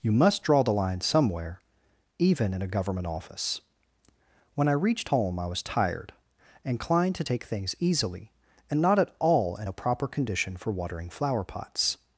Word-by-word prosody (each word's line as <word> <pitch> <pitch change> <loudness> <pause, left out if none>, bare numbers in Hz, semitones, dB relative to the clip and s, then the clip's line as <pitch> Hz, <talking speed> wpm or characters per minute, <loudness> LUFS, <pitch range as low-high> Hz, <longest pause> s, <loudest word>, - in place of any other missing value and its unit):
You 115 - +1
must 195 - +5
draw 145 -4 +5
the 110 -4 +2
line 95 -3 -1
somewhere, 90 - +1 0.6
even 145 - +3
in 95 - -4
a 95 +2 -4
government 95 -2 -2
office. 80 -2 -4 0.9
When 145 0 +2
I - - +4
reached 220 +11 +1
home 95 -10 0
I 90 - -4
was 90 +1 -3
tired, - - -2 0.5
inclined 170 +9 +1
to 165 - -3
take 125 -5 -3
things 100 -4 -4
easily, 120 - 0 0.4
and 150 - +1
not 190 +5 +5
at 185 - +2
all 145 - +3
in 105 -2 -7
a 95 - -5
proper 125 +7 -2
condition 105 -9 -2
for 110 +5 -4
watering 85 -2 -7
flower 130 -2 -2
pots. - - -1
110 Hz, 170 wpm, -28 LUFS, 95-150 Hz, 0.9 s, must